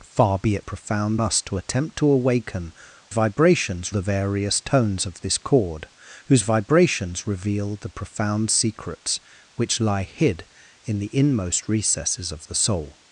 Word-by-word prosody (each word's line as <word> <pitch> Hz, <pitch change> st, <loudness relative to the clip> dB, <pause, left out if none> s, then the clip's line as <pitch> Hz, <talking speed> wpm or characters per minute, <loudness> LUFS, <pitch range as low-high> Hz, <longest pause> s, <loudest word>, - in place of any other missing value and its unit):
Far 100 Hz, -7 st, +2 dB
be 105 Hz, +1 st, 0 dB
it -, -, -8 dB
profound 105 Hz, +2 st, -3 dB
us 110 Hz, -2 st, +3 dB
to 95 Hz, -, -6 dB
attempt 130 Hz, -, -3 dB
to 150 Hz, -2 st, +4 dB
awaken 125 Hz, -, 0 dB, 0.4 s
vibrations 110 Hz, -, +2 dB
the 105 Hz, 0 st, -2 dB
various 100 Hz, +1 st, 0 dB
tones 110 Hz, -9 st, +1 dB
of 90 Hz, -4 st, -11 dB
this 95 Hz, -, +1 dB
chord, 90 Hz, -, 0 dB, 0.4 s
whose 135 Hz, -3 st, +6 dB
vibrations 110 Hz, -, +2 dB
reveal 105 Hz, +1 st, -3 dB
the -, -, -11 dB
profound 105 Hz, +1 st, -4 dB
secrets 110 Hz, 0 st, +1 dB, 0.4 s
which 120 Hz, 0 st, 0 dB
lie 100 Hz, -3 st, 0 dB
hid -, -, -1 dB, 0.4 s
in 105 Hz, -2 st, -3 dB
the 100 Hz, +4 st, -7 dB
inmost 115 Hz, -, +1 dB
recesses 105 Hz, -4 st, +1 dB
of 75 Hz, 0 st, -13 dB
the -, -, -11 dB
soul. -, -, 0 dB
105 Hz, 145 wpm, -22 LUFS, 95-115 Hz, 0.4 s, whose